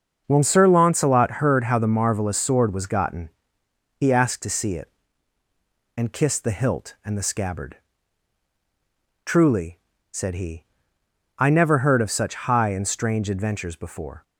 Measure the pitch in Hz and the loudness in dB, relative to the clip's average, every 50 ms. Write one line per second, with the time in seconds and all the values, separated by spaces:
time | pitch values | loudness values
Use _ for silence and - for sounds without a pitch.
0 | _ _ _ _ _ - 139 147 143 - - 190 190 190 180 170 170 170 165 - | _ _ _ _ _ 2 2 2 2 4 4 6 6 6 6 6 6 4 2 2
1 | - 139 131 123 120 - - - 151 147 139 127 120 117 123 117 113 110 110 110 | 2 2 4 4 2 2 0 -2 0 2 2 2 0 0 0 0 2 0 0 2
2 | 113 117 110 104 107 104 101 - - - 131 127 120 107 92 95 92 - 113 101 | 0 0 0 0 -2 -4 -4 -4 -2 0 2 2 2 0 -2 -6 -6 -4 -2 -2
3 | 90 - - 87 85 80 _ _ _ _ _ _ _ _ _ _ _ _ _ _ | -2 -2 -4 -8 -12 -12 _ _ _ _ _ _ _ _ _ _ _ _ _ _
4 | 143 135 127 123 123 117 - - - 104 - - - 107 90 76 - _ _ _ | 0 2 4 2 2 0 -2 -8 -8 -8 -6 -6 -4 -6 -6 -6 -10 _ _ _
5 | _ _ _ _ _ _ _ _ _ _ _ _ _ _ _ _ _ _ _ - | _ _ _ _ _ _ _ _ _ _ _ _ _ _ _ _ _ _ _ -6
6 | 117 110 - - 156 139 - - - 120 98 - 131 127 90 60 _ - - _ | -6 -6 -2 -2 -2 -2 -2 -2 -4 -6 -4 -2 -2 -2 -2 -4 _ -16 -20 _
7 | _ 104 107 101 95 - - - 98 90 90 76 69 67 - _ _ _ _ _ | _ -6 -6 -4 -4 -4 -4 -4 -6 -6 -6 -8 -10 -14 -14 _ _ _ _ _
8 | _ _ _ _ _ _ _ _ _ _ _ _ _ _ _ _ _ _ _ _ | _ _ _ _ _ _ _ _ _ _ _ _ _ _ _ _ _ _ _ _
9 | _ _ _ _ _ - - 170 165 147 117 95 82 85 87 _ _ _ _ _ | _ _ _ _ _ 0 4 4 4 4 4 0 -2 -6 -12 _ _ _ _ _
10 | _ _ - - - 95 90 90 92 82 80 82 _ _ _ _ _ _ _ _ | _ _ -10 -6 -6 -6 -4 -6 -6 -8 -8 -12 _ _ _ _ _ _ _ _
11 | _ _ _ _ _ _ _ - 131 143 151 165 170 151 156 131 131 147 135 120 | _ _ _ _ _ _ _ 0 2 2 4 4 4 4 2 2 4 2 4 2
12 | 110 98 - - 110 95 - - - - 123 120 110 104 98 95 101 - - - | 2 0 -2 -4 -4 -4 -6 -8 -4 0 0 2 2 0 0 -2 -4 -6 -4 -4
13 | 120 113 110 110 101 98 101 92 107 107 104 - - 87 82 _ 90 82 - - | -2 -2 -2 -2 -2 -2 -4 -4 -2 -4 -4 -4 -8 -10 -10 _ -14 -14 -12 -12
14 | 80 69 - 78 _ _ _ | -12 -12 -14 -18 _ _ _